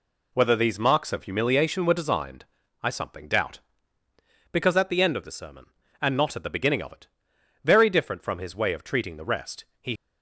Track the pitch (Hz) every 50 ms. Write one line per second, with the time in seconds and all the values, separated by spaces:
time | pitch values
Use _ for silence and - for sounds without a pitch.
0 | _ _ _ _ _ _ _ 123 123 120 120 107 117 117 98 95 110 127 147 156
1 | - - - 87 - - 95 104 117 123 127 135 156 156 - 190 175 170 170 170
2 | 156 139 123 80 69 67 67 - - _ _ _ _ _ _ _ - 120 - -
3 | - 71 - 73 73 76 - 104 78 - - - _ _ _ _ _ _ _ _
4 | _ _ _ _ _ _ _ _ _ _ - 170 - 185 170 185 190 190 190 175
5 | 185 180 139 98 - 80 - - 87 78 67 65 64 _ _ _ _ _ _ _
6 | 151 135 135 127 147 - - - 82 - - 87 - 139 151 107 78 65 - _
7 | - _ _ _ _ _ _ _ _ _ _ _ - 139 190 220 226 220 180 165
8 | - - 98 90 - - 95 87 92 87 82 98 110 98 85 76 - - - 127
9 | 107 90 80 76 80 98 113 87 - - - - - _ _ _ _ 131 113 -
10 | _ _ _ _